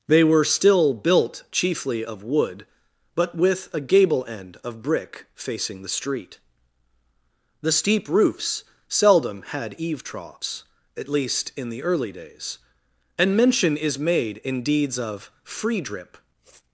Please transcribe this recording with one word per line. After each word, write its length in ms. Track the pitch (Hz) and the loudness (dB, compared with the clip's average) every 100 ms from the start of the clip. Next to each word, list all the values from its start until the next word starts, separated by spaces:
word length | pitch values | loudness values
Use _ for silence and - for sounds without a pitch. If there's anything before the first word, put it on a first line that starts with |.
| - | 6
They 160 | 160 | 6
were 200 | 160 156 | 8 4
still 500 | 147 - 196 190 151 | 4 4 4 6 4
built 500 | 117 160 180 117 - _ | 2 4 4 2 -6 _
chiefly 520 | - 185 160 135 117 | -2 -2 -2 -4 -4
of 200 | 110 104 | -4 -8
wood, 420 | 107 147 107 92 - _ _ _ _ | -2 0 0 -4 -20 _ _ _ _
but 200 | - 170 | -4 -2
with 340 | 165 185 185 - | 2 0 0 -4
a 80 | 165 | -8
gable 440 | 131 190 185 143 123 | 4 4 6 2 -2
end 300 | 110 92 90 | -10 -12 -10
of 180 | 123 113 | -10 -8
brick 440 | 120 151 92 - - | -2 -2 -2 -18 -20
facing 460 | - - 110 - 95 | -12 -8 -6 -6 -8
the 80 | 98 | -8
street. 500 | - 139 135 90 - _ _ _ _ _ _ _ _ _ _ _ _ | -6 -6 -8 -8 -20 _ _ _ _ _ _ _ _ _ _ _ _
The 100 | 156 | -2
steep 380 | 156 208 214 - | 0 0 0 2
roofs 540 | 180 170 - - - _ _ _ | 2 2 0 -8 -8 _ _ _
seldom 560 | - 208 180 120 101 - | 2 6 6 2 -10 -8
had 280 | 143 113 - | -6 -6 -6
eave 260 | 165 143 | -6 -6
troughs, 600 | - 107 82 - - - _ _ _ - | -8 -12 -12 -12 -10 -10 _ _ _ -12
at 120 | 135 | -4
least 440 | 147 127 - - - | -2 -2 -4 -6 -8
in 120 | 120 | -8
the 120 | 117 | -6
early 300 | 160 170 113 | -2 -2 -2
days, 460 | 87 78 76 - - _ _ _ _ _ - | -8 -16 -14 -14 -14 _ _ _ _ _ 0
and 180 | 190 202 | 2 4
mention 400 | 254 247 175 151 | 4 4 2 2
is 220 | 151 131 | -2 -2
made 400 | 156 175 113 101 | 0 0 -2 -6
in 240 | 135 131 | -6 -4
deeds 360 | 123 147 143 123 | 0 0 0 -4
of 320 | 113 101 - _ | -6 -8 -12 _
"free 380 | - - 220 220 | -16 -6 -4 -4
drip." 340 | 127 101 87 - _ _ _ _ _ | -6 -10 -12 -20 _ _ _ _ _